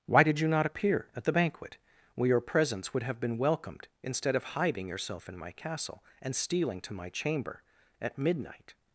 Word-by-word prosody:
Why 155 - +10
did 155 -1 +3
you 160 - +3
not 155 -1 +4
appear 195 +6 +1
at - - -9
the 160 - +4
banquet, 170 0 +1 0.4
where 125 +1 +2
your 125 -1 +6
presence 150 - +1
would 130 - 0
have 125 -1 -4
been 115 -1 -2
welcomed, 150 +5 0
instead - - 0
of - - 0
hiding 95 -1 -1
yourself 95 +1 -6
in 90 0 -11
my 85 +1 -10
castle, 160 - -6 0.2
and 130 0 -4
stealing 165 - 0
to - - -8
my 90 -2 -9
chamber, 150 - -3 0.4
at - - -5
midnight? 150 -2 -2
135 Hz, 195 wpm, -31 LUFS, 115-155 Hz, 0.4 s, Why